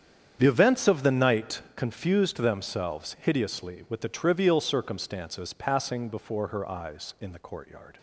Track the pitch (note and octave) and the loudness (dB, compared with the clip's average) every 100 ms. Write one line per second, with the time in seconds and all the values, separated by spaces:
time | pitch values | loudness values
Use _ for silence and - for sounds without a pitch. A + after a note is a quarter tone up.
0 | _ _ _ - C3 B2 A3 B3+ - D#3+ | _ _ _ 4 4 8 6 6 2 4
1 | C3+ C3 C3 A2 A2+ - - - A#2+ - | 4 4 4 4 0 -12 -12 -6 -6 -4
2 | E3+ G3+ F#3 - A#2+ G2+ - G#2 F2+ D2+ | 0 2 2 2 0 0 -4 -4 -4 -6
3 | - - - D3 G2+ - F2+ F2+ - A2 | -10 -4 -2 0 -2 -6 -12 -14 -10 -8
4 | A2+ - E3+ F3 F#3+ D#3+ - C3+ - G2+ | -8 -2 0 2 4 2 2 -4 -4 -8
5 | - G2 E2 - F2+ - - C#3 - B2 | -8 -8 -10 -10 -12 -6 -2 0 -2 -6
6 | A#2+ G#2+ - G#2+ G2+ G#2 G2 F2+ E2 D2+ | -6 -8 -6 -4 -4 -4 -6 -8 -10 -12
7 | - - G2 F2 - F2 C#2 - - - | -16 -12 -14 -14 -14 -14 -14 -20 -20 -20